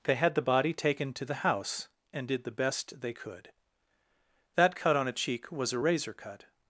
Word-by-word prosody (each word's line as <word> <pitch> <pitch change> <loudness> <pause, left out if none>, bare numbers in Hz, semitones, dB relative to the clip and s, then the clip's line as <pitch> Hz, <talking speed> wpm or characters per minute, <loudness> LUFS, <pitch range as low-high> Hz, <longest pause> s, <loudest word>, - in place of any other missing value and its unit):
They 135 - +3
had 170 +4 +3
the 150 - +3
body 130 +5 +3
taken 145 -3 0
to - - -7
the - - -4
house, - - -1 0.3
and 130 -4 -6
did 130 -2 -2
the 120 - -7
best 130 +3 -2
they 120 -2 -5
could. - - -13 1.1
That 180 +1 +6
cut 155 -4 +3
on 135 -2 +1
a 125 - -2
cheek 125 +5 -3
was 130 -7 -2
a 125 - -1
razor 155 -6 +1
cut. - - -15
135 Hz, 205 wpm, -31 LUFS, 125-155 Hz, 1.1 s, That